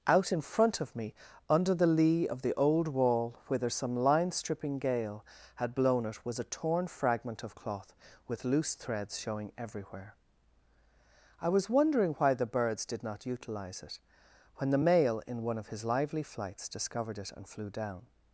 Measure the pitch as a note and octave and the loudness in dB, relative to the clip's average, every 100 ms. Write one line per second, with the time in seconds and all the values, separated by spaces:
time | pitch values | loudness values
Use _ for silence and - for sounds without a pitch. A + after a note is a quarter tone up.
0 | - F3 F#3+ F3 - - A3+ - D3 A#2+ | 6 4 4 -2 -2 2 2 2 -8 -6
1 | A2 - - - _ D#3 F#3 F3 E3+ D#3+ | -8 -10 -20 -20 _ 2 4 4 4 6
2 | D#3+ E3 - B2+ B2+ - C#3+ D#3+ D#3+ C3 | 4 4 0 -2 -2 2 4 4 2 2
3 | B2+ A#2 A#2 A2+ - C3 A#2+ - B2+ B2 | 4 4 0 -8 -4 -2 0 -2 -2 2
4 | C3 D3+ F3+ - - D#3 D3 C#3 C3+ B2 | 4 4 2 -4 -6 -4 -4 -2 0 0
5 | A2 G#2 - - - - A#2+ B2 C3 B2 | -2 -8 -14 -20 -20 -6 -4 2 4 4
6 | A2+ G#2+ A#2+ A#2 A#2 - D#3+ E3+ F#3 - | 0 -6 -6 -6 -6 -4 -2 -2 -4 0
7 | C3 A#2 B2 A2 A2+ - A#2 G2+ - _ | 0 2 -2 -8 -10 -8 -8 -8 -10 _
8 | - - - A#2 B2+ C#3+ D#3 - - A2 | -20 -20 -8 -4 0 0 0 -6 -6 -4
9 | G#2 - - G#2+ G#2 - A#2 G#2 G2 G2 | -4 -8 -6 -6 -6 -10 -10 -10 -10 -14
10 | G2+ _ _ _ _ _ _ _ _ _ | -14 _ _ _ _ _ _ _ _ _
11 | _ _ _ _ E3+ G3 F#3+ B3+ D#4 C#4 | _ _ _ _ 0 0 2 4 4 4
12 | F3+ C#3+ C#3+ B2+ A#2 B2+ A#2 G#2+ - A2+ | 2 4 4 4 0 2 0 0 -6 -6
13 | A2+ G#2 B2+ B2 - G#2+ F#2 F#2+ - - | -6 -6 -6 -8 -6 -8 -8 -12 -14 -18
14 | _ _ _ _ _ - C3+ C#3 D#3+ F3 | _ _ _ _ _ -4 0 4 6 6
15 | C3+ A2 - A#2+ A2+ A2 G#2 G#2+ A2+ B2 | 4 0 -6 -6 -4 -4 -6 -6 -2 -2
16 | D3 D#3 D3+ - G2 - - A2 - A#2+ | -2 -4 -8 -8 -8 -10 -12 -8 -6 -6
17 | A2+ G#2 F#2+ - A2 - G#2 A2 G#2+ F2+ | -6 -8 -10 -12 -16 -10 -10 -6 -8 -8
18 | - _ _ | -16 _ _